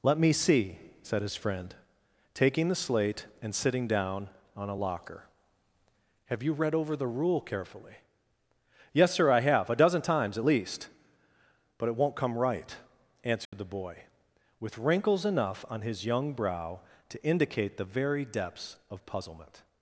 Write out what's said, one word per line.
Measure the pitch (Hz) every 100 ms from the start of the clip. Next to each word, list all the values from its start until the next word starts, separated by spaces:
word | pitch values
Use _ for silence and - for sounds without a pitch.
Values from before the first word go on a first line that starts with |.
"Let | 131 151
me | 165
see," | 147 - 139 95 87 - -
said | - 107
his | 101
friend, | - 107 92 90 - _ _ _ _ _
taking | - 135 143 165
the |
slate | 180 - 117 104 104 - -
and | 107
sitting | - 135 127 120
down | 104 95 98 98 - _
on | 101 101
a |
locker. | 98 98 87 - 85 - _ _ _ _ _ _ _ _ _ _
"Have | 113
you | 139
read | 147 156
over | 160 156 147
the | 131
rule | 117 170 165
carefully?" | - 101 90 98 87 - _ _ _ _ _ _ _ _ -
"Yes, | 147 175
sir, | - 156
I | 120
have, | 135 131 92
a | 117
dozen | 165 170
times | - 156 104 101
at |
least, | 127 135 90 - - _ _ _ _ _ _ _ _ _
but | 117
it |
won't | 117 143
come | - 127 117
right," | 127 98 76 - - _ _ _
answered | 123 113 - 98
the |
boy, | 95 98 92 85 - _ _ _ _ _
with | 110 -
wrinkles | 131 180 214 196
enough | 202 175 101 95 -
on | 113
his | 107 101
young | 107 120 147
brow | 127 101 87 82 90 - - _
to | -
indicate | 151 170 143 - 101 -
the |
very | 95 127 139 143
depths | 131 107 87 - - - _
of | 95 -
puzzlement. | 98 90 80 78 - _ _